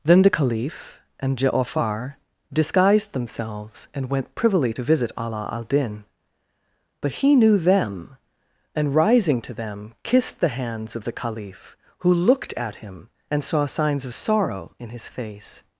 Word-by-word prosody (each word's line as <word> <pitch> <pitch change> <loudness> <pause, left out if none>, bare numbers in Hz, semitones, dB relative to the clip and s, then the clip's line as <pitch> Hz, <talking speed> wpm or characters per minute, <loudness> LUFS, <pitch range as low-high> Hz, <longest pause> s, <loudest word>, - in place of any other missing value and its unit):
Then 175 +5 +8
the 195 - +7
Caliph 130 -1 -2 0.2
and 135 0 -1
Ja'afar 125 -1 -1 0.4
disguised 190 +7 +3
themselves 110 -4 -7
and 135 -3 -5
went 135 -2 -3
privily 185 - +2
to 125 +3 -5
visit 125 -4 +2
Ala 110 -2 -5
al 115 +1 -6
Din; 110 -6 -1 1.0
but 145 -3 -3
he 285 +1 +4
knew 220 -5 +7
them 160 - +1 0.6
and 150 -2 0
rising 160 - +4
to - - -8
them 105 0 -9
kissed 250 +2 +2
the 155 -8 +1
hands 115 -3 -6
of 115 - -6
the 120 - -4
Caliph, 110 -5 -9 0.2
who 180 0 +4
looked 245 +11 +2
at 110 - -5
him 95 -6 -15 0.2
and 150 0 -1
saw 145 -1 +1
signs 145 -2 0
of 125 -2 -5
sorrow 190 - 0
in 120 -2 -11
his 120 -1 -6
face. 105 -4 -10
130 Hz, 155 wpm, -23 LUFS, 115-170 Hz, 1.0 s, Then